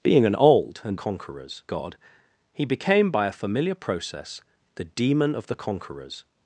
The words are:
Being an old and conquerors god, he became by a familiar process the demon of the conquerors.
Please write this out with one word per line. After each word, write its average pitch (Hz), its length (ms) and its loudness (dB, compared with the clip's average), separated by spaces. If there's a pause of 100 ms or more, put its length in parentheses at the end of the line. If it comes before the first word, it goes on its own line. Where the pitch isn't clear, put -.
Being 143 220 6
an 104 100 4
old 135 480 4
and 101 140 -4
conquerors 71 720 -10
god, 87 300 -8 (560)
he 151 120 -4
became 190 460 2
by 104 160 0
a 98 60 -2
familiar 135 420 -2
process - 640 -8 (360)
the 90 80 -8
demon 143 500 0
of - 140 -8
the 120 80 -4
conquerors. 69 680 -10 (220)